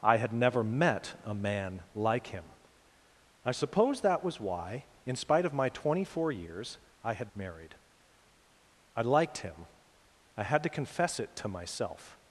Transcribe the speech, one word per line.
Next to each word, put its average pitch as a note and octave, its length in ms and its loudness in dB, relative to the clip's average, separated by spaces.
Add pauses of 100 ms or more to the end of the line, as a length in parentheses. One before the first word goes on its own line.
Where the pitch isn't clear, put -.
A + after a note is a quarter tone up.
I A2 140 6
had A2 160 0
never A#2+ 300 4
met A#2+ 520 0 (100)
a G#2+ 80 -6
man G2+ 500 -4 (100)
like A2 340 0
him. F2+ 180 -10 (1000)
I B2 60 2
suppose A3+ 500 4
that F3+ 220 4
was F3+ 160 -2
why, F#2+ 460 -4 (200)
in B2+ 100 -2
spite D#3+ 300 4
of D#3 80 0
my C3+ 160 2
twenty D#3+ 340 0
four E3 280 0
years, F2 460 -8 (260)
I A2+ 100 0
had G#2+ 220 -6
married. E2+ 400 -10 (1200)
I A2+ 60 0
liked C#3+ 380 4
him; E2 280 -12 (680)
I G#2+ 80 -4
had D3+ 200 2
to E3+ 60 0
confess - 500 -2
it - 180 -8
to - 100 -6
myself. - 720 -6 (140)